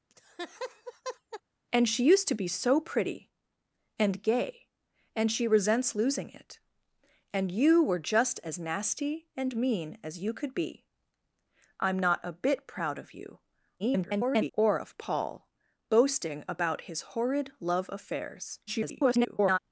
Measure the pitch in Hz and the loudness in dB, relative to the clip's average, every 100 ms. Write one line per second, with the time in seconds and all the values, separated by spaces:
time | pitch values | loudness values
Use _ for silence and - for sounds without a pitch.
0 | _ - _ - 349 - 494 - - - | _ -20 _ -14 -14 -8 -10 -10 -18 -10
1 | 523 - _ 440 _ _ _ 240 233 - | -10 -10 _ -16 _ _ _ 0 0 2
2 | 247 392 - 226 175 - 247 294 311 - | 4 4 4 -2 -4 -2 2 2 2 -2
3 | 175 - _ _ _ _ _ _ _ - | -2 -6 _ _ _ _ _ _ _ 0
4 | 208 190 - 240 - - _ _ _ _ | 0 2 0 0 -2 -8 _ _ _ _
5 | _ - 220 220 233 214 190 233 254 208 | _ -2 0 0 4 4 4 2 0 0
6 | 247 277 165 - - - _ _ _ _ | 0 0 -6 -14 -20 -20 _ _ _ _
7 | _ _ _ 202 190 185 294 339 262 180 | _ _ _ -2 -2 2 6 6 6 2
8 | 147 214 254 - 160 180 160 175 208 - | 2 2 2 -4 -8 -6 -4 -4 -4 -4
9 | 285 320 _ - 262 233 254 202 156 - | -4 -4 _ -6 -4 0 0 0 -4 -8
10 | 156 170 202 226 269 190 156 - _ _ | -10 -6 -6 -4 -4 -2 -4 -6 _ _
11 | _ _ _ _ _ _ _ - 190 185 | _ _ _ _ _ _ _ -4 -2 0
12 | 180 175 180 165 269 294 - - 160 143 | 0 0 -4 -2 0 0 -4 -4 -4 -4
13 | 185 - - - _ _ _ _ 220 277 | -10 -14 -16 -18 _ _ _ _ 0 0
14 | - 208 247 294 311 - 214 170 - - | 0 0 2 2 0 2 2 2 -4 -12
15 | - 151 92 - _ _ _ _ _ 226 | -4 -2 -2 -6 _ _ _ _ _ 4
16 | 277 - 160 147 - 170 170 156 - 165 | 4 0 -6 -8 -8 -2 -2 -2 -8 -12
17 | - 233 247 285 277 _ 175 180 185 208 | -8 -4 -2 -2 -4 _ 0 0 -2 -10
18 | - 147 - 175 - - - - 147 - | -6 -6 -6 -12 -16 -16 -8 -4 -4 2
19 | 269 240 240 - 196 185 _ | 2 4 2 2 2 2 _